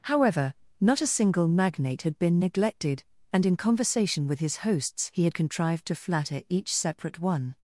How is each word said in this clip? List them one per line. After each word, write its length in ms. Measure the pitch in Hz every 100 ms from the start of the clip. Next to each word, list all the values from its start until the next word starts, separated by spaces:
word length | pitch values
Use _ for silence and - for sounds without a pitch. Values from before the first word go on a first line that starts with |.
However, 500 | - 294 254 165 135 - - _
not 220 | 202 277
a 60 | 302
single 400 | - 202 175 165
magnate 540 | 175 185 156 135 131
had 160 | 165 151
been 220 | 170 175
neglected, 640 | 185 190 214 - 151 139 _ - -
and 140 | 190
in 100 | 190
conversation 720 | 180 220 233 240 240 202 - 143
with 120 | 147
his 180 | 156 -
hosts 540 | 220 175 - - -
he 100 | -
had 120 | 170
contrived 520 | - 156 - 165 165 -
to 80 |
flatter 460 | 165 - 165 147 139 -
each 240 | 180 202
separate 460 | - 170 - 160 160
one. 360 | 185 160 127 135 _